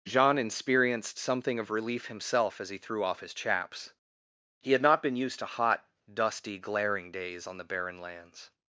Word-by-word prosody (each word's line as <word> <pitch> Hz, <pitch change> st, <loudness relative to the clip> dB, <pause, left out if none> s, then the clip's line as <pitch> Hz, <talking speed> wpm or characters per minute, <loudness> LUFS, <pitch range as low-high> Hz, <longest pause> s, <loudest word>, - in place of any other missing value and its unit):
Jean 135 Hz, +3 st, +6 dB
experienced 125 Hz, 0 st, +2 dB
something 125 Hz, -2 st, -1 dB
of 110 Hz, -, -5 dB
relief 110 Hz, +3 st, -3 dB
himself 105 Hz, -5 st, 0 dB
as -, -, -7 dB
he 100 Hz, -, -8 dB
threw 110 Hz, +2 st, -4 dB
off 90 Hz, -1 st, -1 dB
his -, -, -11 dB
chaps. -, -, -2 dB, 0.7 s
He 135 Hz, -, -4 dB
had 130 Hz, -1 st, +6 dB
not 155 Hz, +2 st, +7 dB
been 140 Hz, -4 st, 0 dB
used 130 Hz, 0 st, -3 dB
to -, -, -5 dB
hot, 115 Hz, -1 st, +1 dB, 0.3 s
dusty, 105 Hz, -1 st, -2 dB
glaring 100 Hz, -2 st, -2 dB
days 90 Hz, -2 st, -8 dB
on 90 Hz, 0 st, -11 dB
the 90 Hz, -, -10 dB
barren 90 Hz, +1 st, -5 dB
lands. 85 Hz, -1 st, -14 dB
110 Hz, 180 wpm, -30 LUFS, 90-125 Hz, 0.7 s, not